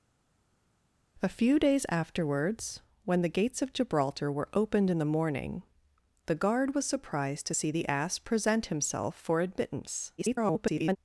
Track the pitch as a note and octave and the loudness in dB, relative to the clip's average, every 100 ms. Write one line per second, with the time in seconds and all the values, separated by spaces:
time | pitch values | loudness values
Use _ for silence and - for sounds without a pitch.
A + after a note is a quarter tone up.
0 | _ _ _ _ _ _ _ _ _ _ | _ _ _ _ _ _ _ _ _ _
1 | _ - F#3+ - A#3 D4 D4 F3+ - E3+ | _ -4 -4 2 4 6 4 2 0 -2
2 | D#3+ - D#3 C#3+ D#3+ A3+ - - _ _ | -2 -2 0 0 0 -4 -10 -12 _ _
3 | - F3+ F3 F#3 A#3 - C4 - A#3+ D#3 | 0 2 2 0 0 -2 -4 -2 0 2
4 | C3+ - D3 C#3+ - G3 A3 G#3 G3 E3 | 0 0 -4 -2 -2 0 2 2 4 2
5 | D3+ D#3 D#3+ C#3+ - F3+ - _ _ _ | 2 2 0 -2 -6 -8 -12 _ _ _
6 | _ _ - D#3+ G3 A#3+ C4+ C#4 - - | _ _ -4 0 2 2 0 0 -2 -4
7 | - D3+ C#3 C#3+ - - D#3 D#3+ - C#3 | -2 -2 -2 -4 -4 -2 0 -2 0 -2
8 | D#3+ - - A3+ G#3+ A3+ - D#3 - - | -2 -6 -2 0 2 2 0 -2 -2 -2
9 | G2+ - - E3 F#3 - - C3+ - - | -4 -6 -2 0 0 -2 -4 -6 -8 -10
10 | - - A3 B3+ G#3+ D#3+ G#3 D3+ D#3+ F#3+ | -10 -4 -2 0 0 0 0 0 0 0